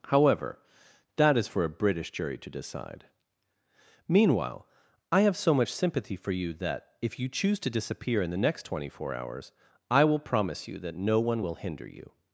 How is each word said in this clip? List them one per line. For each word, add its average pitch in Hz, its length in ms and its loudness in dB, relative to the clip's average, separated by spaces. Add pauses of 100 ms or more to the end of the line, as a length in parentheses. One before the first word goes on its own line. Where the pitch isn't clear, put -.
However, 139 540 2 (580)
that 147 200 6
is 110 100 2
for 92 160 0
a 82 60 2
British 82 420 0
jury 71 280 -6
to - 100 -14
decide. 67 560 -10 (1000)
Meanwhile 107 600 2 (440)
I 180 100 4
have 202 160 4
so - 160 2
much 127 180 2
sympathy - 440 -4
for - 160 -6
you 90 220 -2
that, 80 480 -6
if - 180 -4
you 127 80 -4
choose 196 320 0
to - 100 -4
disappear 113 520 -2
in 85 100 -2
the 87 60 -4
next 127 260 0
twenty 73 260 -6
four 69 240 -8
hours, 62 380 -8 (400)
I 139 140 6
will 151 140 2
promise 104 480 -2
you 92 120 -10
that 87 160 -8
no 107 240 2
one 117 240 0
will 85 140 -4
hinder 67 320 -8
you." 50 260 -18 (200)